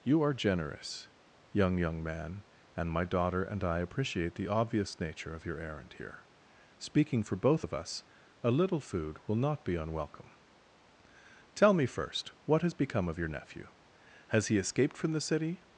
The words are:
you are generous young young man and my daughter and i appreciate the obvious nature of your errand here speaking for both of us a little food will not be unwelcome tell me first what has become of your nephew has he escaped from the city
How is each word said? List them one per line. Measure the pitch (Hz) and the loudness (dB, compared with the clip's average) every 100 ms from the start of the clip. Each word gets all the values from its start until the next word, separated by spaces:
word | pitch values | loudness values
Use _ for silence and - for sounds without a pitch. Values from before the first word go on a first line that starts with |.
you | 120 160 | 4 4
are | 147 | 4
generous | 131 107 90 76 - - - - - - - - | 2 2 2 -2 -6 -10 -12 -14 -20 -20 -20 -4
young | 101 92 90 | 2 4 4
young | 85 82 | 0 0
man | 80 82 80 101 - - - | -4 -6 -8 -10 -14 -20 -12
and | - 82 | -4 -2
my | 82 | 0
daughter | 90 92 90 90 | 2 2 2 0
and | - 104 | -2 -2
i | 90 85 | 0 0
appreciate | 87 - 135 95 85 | -2 -4 -4 -2 -2
the | - 92 | -2 -2
obvious | 107 110 107 95 - | 0 2 0 -2 -4
nature | 85 78 80 | -8 -6 -10
of | 80 | -8
your | 87 78 | -8 -6
errand | 80 76 - - | -8 -10 -14 -14
here | 55 - - - - - - - | -14 -14 -20 -20 -20 -20 -20 -16
speaking | - 151 151 120 | -2 0 2 0
for | 104 | 0
both | 95 123 156 | 2 2 2
of | - | 0
us | 76 - - - - - - | -6 -6 -12 -14 -20 -20 -2
a | 120 | 0
little | 127 190 170 | 2 2 0
food | - 92 78 76 - | -2 -4 -4 -8 -4
will | |
not | 107 139 151 | 0 0 -2
be | - | -2
unwelcome | 85 80 80 73 - - - - - _ - - - - - - - - | -2 -2 -4 -6 -10 -20 -20 -20 -20 _ -20 -20 -20 -20 -20 -20 -20 -18
tell | - 208 | 6 6
me | 185 | 6
first | 127 - 69 - - - | 2 0 -4 -6 -10 -12
what | - 156 | 0 2
has | 170 | 2
become | - 139 113 87 | 0 0 2 0
of | 82 | -2
your | 80 | -2
nephew | 71 - - - - - - - - - | -4 -10 -16 -16 -20 -20 -20 -20 -20 0
has | 110 - | 2 4
he | 107 | 2
escaped | 92 - 147 | 2 2 0
from | - 165 | 0 -2
the | 156 | -2
city | - 156 160 180 - | -2 -2 -2 -6 -12